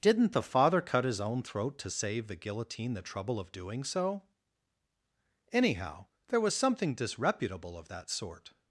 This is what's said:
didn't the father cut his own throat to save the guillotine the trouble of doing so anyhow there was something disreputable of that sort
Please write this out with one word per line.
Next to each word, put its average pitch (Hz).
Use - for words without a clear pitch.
didn't 214
the 123
father 156
cut 127
his 110
own 117
throat 120
to 98
save 107
the 101
guillotine 110
the 90
trouble 104
of 92
doing 98
so 190
anyhow 104
there 233
was 208
something 208
disreputable 101
of 82
that 90
sort 87